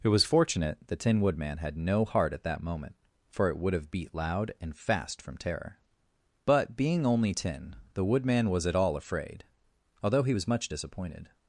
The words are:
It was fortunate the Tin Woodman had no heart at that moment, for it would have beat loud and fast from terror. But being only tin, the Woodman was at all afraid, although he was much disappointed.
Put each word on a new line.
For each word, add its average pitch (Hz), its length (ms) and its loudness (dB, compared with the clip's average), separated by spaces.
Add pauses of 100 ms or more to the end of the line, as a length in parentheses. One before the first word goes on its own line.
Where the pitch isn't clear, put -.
It - 60 2
was 104 140 6
fortunate 95 640 2
the - 80 -4
Tin 110 260 2
Woodman 78 380 0
had 76 180 -4
no 98 280 2
heart 85 280 2
at 73 100 -10
that 80 200 -4
moment, 85 320 -6 (340)
for 98 200 0
it 78 80 -2
would 90 160 0
have 78 180 -4
beat 85 240 -6
loud 85 440 -2
and 80 160 -8
fast - 460 -2
from - 160 -12
terror. - 420 -8 (680)
But 139 300 2
being 156 300 2
only 117 280 4
tin, 80 440 -6 (180)
the 95 100 0
Woodman 120 460 2
was 90 160 0
at 87 100 2
all 90 200 2
afraid, - 480 -6 (580)
although 127 220 2
he 131 100 0
was 104 160 0
much 117 220 -2
disappointed. 82 640 -10 (200)